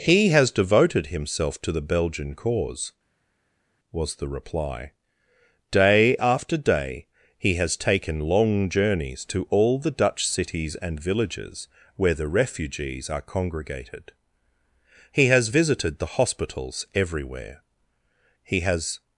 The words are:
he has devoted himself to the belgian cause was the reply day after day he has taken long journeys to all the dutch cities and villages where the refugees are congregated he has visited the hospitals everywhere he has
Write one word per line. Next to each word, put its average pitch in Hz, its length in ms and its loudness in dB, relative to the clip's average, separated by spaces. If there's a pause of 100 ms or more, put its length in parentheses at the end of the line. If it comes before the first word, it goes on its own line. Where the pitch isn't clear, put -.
he 196 280 6
has 147 200 6
devoted 104 580 4
himself 76 540 -4
to - 100 -4
the 76 160 -4
belgian 82 460 -2
cause 82 580 -4 (1000)
was 80 240 -4
the 71 120 -8
reply 69 680 -8 (760)
day 104 480 6
after 123 400 0
day 78 480 -2 (320)
he 98 160 0
has 85 240 0
taken 80 500 -2
long 101 400 2
journeys 87 580 0
to - 260 -4
all 110 260 4
the 147 140 -2
dutch - 360 0
cities 82 480 -4
and 82 240 -6
villages 95 680 -4 (300)
where 87 180 2
the 76 120 -4
refugees 76 840 -4
are 73 100 -4
congregated 78 920 -6 (1000)
he 139 160 4
has 123 220 4
visited 123 520 0
the - 160 -6
hospitals - 800 -4
everywhere 67 680 -6 (800)
he 95 160 0
has 85 400 -2 (160)